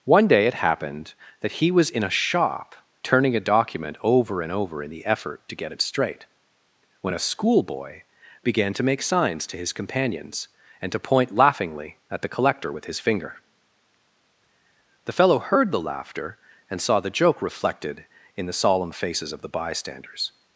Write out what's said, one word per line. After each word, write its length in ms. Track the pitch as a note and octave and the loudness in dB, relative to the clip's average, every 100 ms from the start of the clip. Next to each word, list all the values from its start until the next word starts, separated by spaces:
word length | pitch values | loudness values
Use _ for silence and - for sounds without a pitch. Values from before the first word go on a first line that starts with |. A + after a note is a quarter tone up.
"One 220 | - F3 A3 | 6 6 8
day 200 | A2+ A2 | 6 4
it 80 | |
happened 580 | - E2+ D#2+ D2+ D2 D#2 _ - _ | 2 0 0 -4 -10 -14 _ -20 _
that 220 | G#2 - | -8 0
he 60 | E3 | 4
was 220 | F3+ D#3+ | 4 2
in 120 | A#2+ | 0
a 60 | G2 | -2
shop 680 | - - F3 C3+ C#2 - - _ _ | -2 0 0 0 -2 -10 -20 _ _
turning 320 | - C3 C3+ | 2 4 4
a 100 | A#2 | 0
document 520 | G2 G#2+ A2+ E2 D#2 - | 4 4 4 -4 -8 -2
over 400 | A2 B2+ A2 F#2+ | 2 4 2 -4
and 100 | E2 | -2
over 300 | G2 F#2+ D#2 | -4 -4 -6
in 80 | D2 | -8
the 160 | D#2+ | -8
effort 420 | G#2 A2 - D2 - | -2 -2 -2 -12 -14
to 80 | |
get 160 | - D#2 | -10 -10
it 100 | D#2+ | -4
straight 440 | - - A#2 - - _ _ _ _ _ _ _ | -4 -2 -4 -4 -18 _ _ _ _ _ _ _
when 120 | F#2+ | -6
a 80 | F2 | -4
schoolboy 840 | - - G#3+ A#3 G#2 C2+ C#2 E2+ _ _ - - | -6 -2 2 2 2 -8 -10 -16 _ _ -20 -4
began 300 | B2 A2+ G2+ | -2 0 0
to 120 | G2 | 0
make 180 | B2+ C3+ | 0 0
signs 440 | - F3+ C3+ D#2 - | 0 0 0 -2 -8
to 120 | F2 | -8
his 160 | F2 | -8
companions 760 | - G2+ C3 C3 D#2+ - - - _ _ - | -6 -6 -2 -2 -4 -8 -12 -12 _ _ -10
and 120 | F#2 | -6
to 80 | - | -6
point 340 | - C3 B2+ | 2 4 4
laughingly 640 | G2+ C#3 - F2+ D2+ D#2 - _ | 4 4 4 -6 -6 -12 -16 _
at 100 | F#2+ | -8
the 60 | - | -6
collector 440 | - C3+ C3 D2+ | 0 0 0 -6
with 140 | D2+ | -8
his 140 | - - | -8 -4
finger. 420 | - G#2 D2+ - _ _ _ _ _ _ _ _ _ _ _ _ _ _ _ _ | -2 -2 -6 -14 _ _ _ _ _ _ _ _ _ _ _ _ _ _ _ _
The 80 | - | -6
fellow 260 | - F#3 C3+ | 4 6 6
heard 320 | - B3+ A3+ | 2 2 2
the 100 | A2 | -2
laughter 560 | D#2 C#2 C#2 - D#2 - _ _ _ | -4 -8 -8 -10 -10 -12 _ _ _
and 100 | F#2 | -6
saw 220 | - G#2 | 0 0
the 100 | F#2 | 0
joke 300 | - E3+ - | 2 2 2
reflected 640 | F2+ - F2+ - D#2 C#2+ - _ _ | -4 -2 -4 -2 -8 -10 -16 _ _
in 100 | - | -8
the 80 | F2+ | -6
solemn 380 | - G#2+ F#2 F2 | 0 2 2 0
faces 420 | - F#2 D#2+ D2+ | -4 -4 -4 -6
of 80 | D2 | -10
the 80 | D2 | -8
bystanders. 840 | E2+ E2 D#2+ - C2+ - - - _ _ | -6 -4 -6 -8 -14 -16 -10 -10 _ _